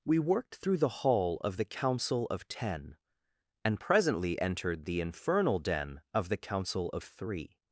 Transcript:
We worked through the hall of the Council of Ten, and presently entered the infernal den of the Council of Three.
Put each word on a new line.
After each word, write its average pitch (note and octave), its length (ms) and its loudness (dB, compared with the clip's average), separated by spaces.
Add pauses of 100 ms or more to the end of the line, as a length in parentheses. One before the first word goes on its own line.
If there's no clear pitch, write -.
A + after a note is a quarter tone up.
We D#3+ 160 4
worked D#3+ 360 0
through F#3+ 220 0
the D3 120 4
hall G2 540 2
of F#2+ 140 -2
the G#2+ 100 0
Council B2+ 640 -2
of - 200 -6
Ten, D2+ 480 -6 (680)
and G#2+ 160 0
presently A#2 600 4
entered F2+ 460 -2
the F2 140 0
infernal A2+ 600 0
den D2 420 -2 (120)
of F#2+ 160 -2
the G#2 80 0
Council F#2+ 520 -4
of - 140 -4
Three. - 560 -8 (140)